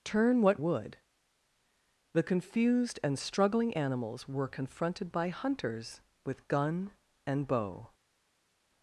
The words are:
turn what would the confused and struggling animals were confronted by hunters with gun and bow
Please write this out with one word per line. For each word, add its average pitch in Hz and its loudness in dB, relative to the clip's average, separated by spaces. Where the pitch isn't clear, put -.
turn 233 4
what 190 6
would 139 -2
the 165 2
confused 233 0
and 143 0
struggling 220 0
animals 127 -2
were 135 -4
confronted 170 -4
by 175 -2
hunters 143 -6
with - -6
gun 160 0
and 139 0
bow 110 -2